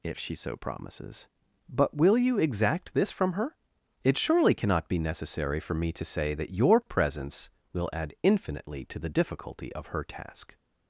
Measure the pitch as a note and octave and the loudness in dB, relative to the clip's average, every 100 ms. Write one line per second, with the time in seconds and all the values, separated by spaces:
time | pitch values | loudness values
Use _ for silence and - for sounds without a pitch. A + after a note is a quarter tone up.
0 | E2 - - D2+ - A1 - A#1 G1+ - | -6 -6 -8 -6 -6 -6 -8 -8 -10 -12
1 | G#1+ - - _ _ _ - A#2+ C#3+ D3 | -12 -14 -16 _ _ _ -8 0 0 4
2 | E3+ A#3+ B3 A#3+ D#3 G#2 G#2+ E3 - C3 | 4 6 2 2 0 2 2 0 -2 0
3 | - - F#3 F3 C4 _ _ _ _ _ | 0 0 0 0 -4 _ _ _ _ _
4 | C3 C3+ - E4+ C4+ A#2+ G#2 E2+ - F2 | 0 2 2 6 6 4 2 2 2 0
5 | D#2+ E2 D#2+ - C#2+ D2+ - D#2+ E2 - | 0 -2 -2 0 0 -2 -2 -2 0 -2
6 | E2 - D2+ D2+ D#2 F#2 C#3 A#3 _ - | -2 0 -2 -2 -4 2 4 4 _ 0
7 | D2+ D2 C#2 - - _ _ F2 F2 E2 | 0 0 -6 -6 -8 _ _ -4 -2 -4
8 | D#2 - F#3 G#3 - D2 - C#2+ - - | -6 0 2 2 -2 -10 -8 -10 -8 -6
9 | D#2+ D#3 F3 E2 - - - - - D#2+ | -2 0 -2 -4 -10 -12 -10 -10 -6 -6
10 | D2+ - - - - _ _ _ | -6 -12 -12 -10 -12 _ _ _